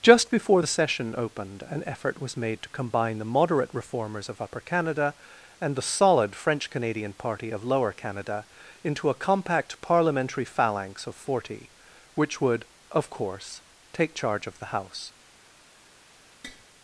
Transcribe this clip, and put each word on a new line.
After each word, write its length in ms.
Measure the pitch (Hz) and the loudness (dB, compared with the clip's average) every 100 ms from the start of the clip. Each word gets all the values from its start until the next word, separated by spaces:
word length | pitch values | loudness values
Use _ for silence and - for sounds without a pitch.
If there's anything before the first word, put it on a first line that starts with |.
Just 280 | - 233 - | 10 8 8
before 320 | 226 - 185 | 0 4 4
the 80 | 156 | 4
session 480 | - 151 - 113 120 | 2 0 0 -4 -2
opened 460 | 113 - 98 98 - | -4 -4 -10 -10 -8
an 120 | 151 - | -6 -6
effort 340 | - 139 - | -4 -4 -4
was 160 | 131 - | -8 -4
made 240 | 113 110 | -4 -4
to 80 | - | -8
combine 480 | - 123 117 113 110 | -8 -2 0 0 -2
the 80 | |
Moderate 460 | 107 131 170 156 - | 0 2 4 2 0
Reformers 560 | 123 - 123 107 107 101 | -6 -6 -6 -6 -8 -10
of 140 | 107 | -10
Upper 180 | 107 120 | -10 -10
Canada 540 | - 175 165 151 143 - - - - - | -2 -2 0 0 -2 -4 -20 -20 -20 -6
and 160 | 156 | -4
the 60 | 135 | -2
'solid' 540 | - - 196 156 104 | -4 4 6 6 4
French 340 | - - 151 - | 0 0 0 -2
Canadian 440 | 139 117 110 104 | -4 -4 -4 -6
party 360 | 98 120 104 113 | -6 -6 -4 -6
of 160 | 107 | -6
Lower 280 | 117 135 110 | 0 2 2
Canada 520 | 90 113 98 98 104 - - - - | -2 -8 -8 -6 -8 -8 -20 -20 -8
into 260 | 147 147 151 | -6 0 0
a 60 | |
compact 680 | 127 - 196 185 165 - - | 0 2 0 2 -2 -2 -12
parliamentary 640 | - 170 165 139 131 - | 2 4 4 2 -2 -4
phalanx 600 | 120 - 117 101 95 98 - | -4 2 2 0 -6 -10 -14
of 80 | |
forty 560 | - - 127 - 107 - - - - - | -10 -4 -4 -4 -14 -14 -20 -20 -20 -8
which 260 | - 151 - | -2 0 2
would, 240 | 135 113 - - - | 2 2 -4 -20 -2
of 180 | 147 - | -2 -2
course, 520 | - 104 98 - - - - - | -6 -6 -6 -14 -16 -20 -20 -12
take 220 | - 160 | -2 -2
charge 320 | - 123 104 - | 0 -2 -2 -4
of 120 | - | -12
the 180 | - 107 | -6 -6
House. 360 | 95 - - - - - - - - - - - - - - - - - - - | -6 -14 -16 -18 -20 -20 -20 -20 -20 -20 -20 -20 -20 -20 -20 -20 -18 -18 -20 -20